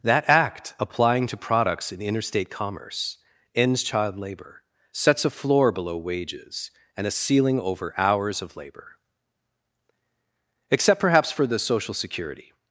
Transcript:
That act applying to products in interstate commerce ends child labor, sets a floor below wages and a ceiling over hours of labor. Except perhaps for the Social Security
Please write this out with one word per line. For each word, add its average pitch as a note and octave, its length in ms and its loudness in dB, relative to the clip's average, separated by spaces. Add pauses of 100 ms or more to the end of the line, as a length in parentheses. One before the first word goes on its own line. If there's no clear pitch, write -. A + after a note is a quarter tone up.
That B2 240 2
act D3+ 520 2
applying A#2+ 480 2
to A#2 100 -8
products A2 540 0
in F#2 100 -12
interstate G#2 480 -2
commerce - 680 -8 (360)
ends B2+ 300 2
child G#2 340 -2
labor, G2 460 -12 (300)
sets - 320 2
a D3+ 40 2
floor C#3 440 2
below F2 240 -4
wages E2+ 760 -8 (240)
and G2+ 100 -6
a G2+ 60 -2
ceiling C3+ 480 2
over F2+ 380 -4
hours G2+ 440 0
of F2+ 140 -14
labor. - 420 -18 (1700)
Except F#3+ 300 4
perhaps E3+ 320 4
for C#3 160 0
the A#2 120 -2
Social A2 340 -2
Security - 600 -10 (180)